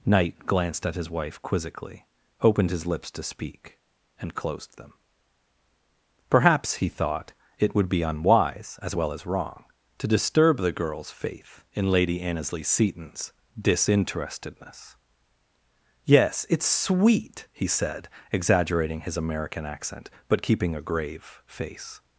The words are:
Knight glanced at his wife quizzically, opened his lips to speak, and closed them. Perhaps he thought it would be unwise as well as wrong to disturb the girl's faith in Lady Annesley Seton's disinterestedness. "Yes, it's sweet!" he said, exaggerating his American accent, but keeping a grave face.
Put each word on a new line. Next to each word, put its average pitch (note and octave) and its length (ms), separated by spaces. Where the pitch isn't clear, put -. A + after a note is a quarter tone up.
Knight F#2 440
glanced F2 400
at D#2 80
his E2 160
wife D#2 300
quizzically, - 640
opened G#2+ 300
his E2+ 160
lips E2 240
to - 100
speak, - 560
and E2 140
closed - 440
them. - 160
Perhaps D3 460
he F2+ 140
thought D2+ 440
it G#2 160
would G2+ 120
be F2+ 140
unwise D#2+ 800
as G2 140
well D#2+ 180
as C#2+ 140
wrong F2+ 400
to - 100
disturb D3 500
the F2+ 140
girl's D#2 380
faith - 540
in F#2+ 180
Lady F2 300
Annesley E2 420
Seton's - 720
disinterestedness. - 1400
"Yes, C3 420
it's - 180
sweet!" - 880
he - 160
said, D#2+ 400
exaggerating E2+ 720
his E2+ 160
American D#2 480
accent, - 440
but G#2+ 120
keeping F2 320
a D2+ 80
grave D#2+ 640
face. - 540